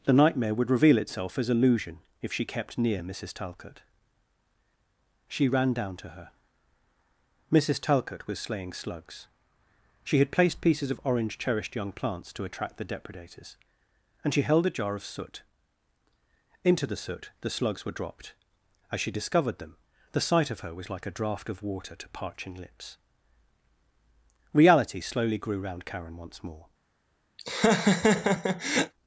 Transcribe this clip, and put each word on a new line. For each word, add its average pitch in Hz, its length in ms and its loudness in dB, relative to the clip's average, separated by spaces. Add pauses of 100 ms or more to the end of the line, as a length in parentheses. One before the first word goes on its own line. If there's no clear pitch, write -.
The 135 100 4
nightmare 131 420 4
would 117 160 0
reveal 131 260 8
itself 98 400 -4
as 117 120 -2
illusion 117 500 4 (240)
if 107 100 -6
she - 100 -4
kept - 360 -6
near 110 240 0
Missus 92 300 -10
Talcott. 90 500 -12 (1500)
She 135 220 0
ran 131 240 2
down 98 240 -6
to - 120 -14
her. 85 200 -16 (1200)
Missus 151 300 2
Talcott 131 460 -2
was 92 140 -6
slaying 92 320 -6
slugs. - 560 -12 (760)
She 139 160 2
had 139 100 4
placed 180 300 2
pieces 147 320 2
of 127 120 -4
orange 117 340 0
cherished 110 360 -2
young 101 180 -6
plants 92 420 -6
to 101 100 -6
attract - 340 -8
the 110 60 -8
depredators - 720 -12 (680)
and 143 100 0
she 143 80 2
held 156 240 4
a 180 40 2
jar 101 240 -4
of 101 100 -8
soot; - 380 -12 (1200)
into 180 220 4
the 104 100 -4
soot - 440 -10
the 113 100 -6
slugs 110 340 -4
were 92 120 -6
dropped - 380 -10 (580)
as - 80 -6
she - 100 -4
discovered 113 480 -2
them. 78 200 -16 (340)
The 143 80 0
sight 160 320 2
of 92 80 -8
her 85 160 -10
was 92 140 -10
like 95 180 -8
a 92 40 -6
draught 107 380 -4
of 104 140 -8
water 95 320 -6
to - 140 -16
parching - 440 -10
lips. - 440 -16 (1600)
Reality 151 460 8
slowly 113 380 -2
grew 101 220 -4
round 90 260 -8
Karen 85 320 -10
once 85 260 -14
more. 80 240 -14 (2500)